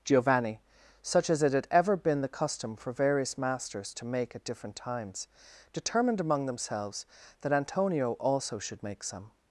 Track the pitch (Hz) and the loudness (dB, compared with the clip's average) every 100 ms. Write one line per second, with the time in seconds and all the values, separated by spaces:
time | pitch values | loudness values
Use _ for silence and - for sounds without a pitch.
0 | - 135 127 127 117 107 _ _ - _ | 6 6 6 4 2 -6 _ _ -20 _
1 | - 180 170 156 147 135 - 175 180 190 | 2 2 4 2 4 2 4 4 4 2
2 | 127 143 135 - 151 - 113 110 127 123 | 2 0 -2 -4 -4 -4 -8 -8 -8 0
3 | 139 143 127 - 131 127 - 104 101 - | 2 2 0 -2 -2 -2 -6 -10 -10 -10
4 | 120 127 120 113 - 117 104 101 127 120 | -4 -4 -4 -8 -10 -8 -10 -10 -8 -6
5 | 104 95 - _ - - - 165 - 226 | -8 -12 -14 _ -20 -20 -10 -8 -2 2
6 | 247 214 160 143 135 120 - 110 104 - | 2 2 0 0 0 -6 -4 -4 -4 -8
7 | - - - _ 147 143 143 - 196 160 | -14 -20 -20 _ 0 0 0 -2 0 0
8 | 123 - 131 139 - 107 - 98 104 101 | 0 0 0 0 -2 -8 -8 -8 -10 -8
9 | - 95 107 _ _ | -10 -12 -16 _ _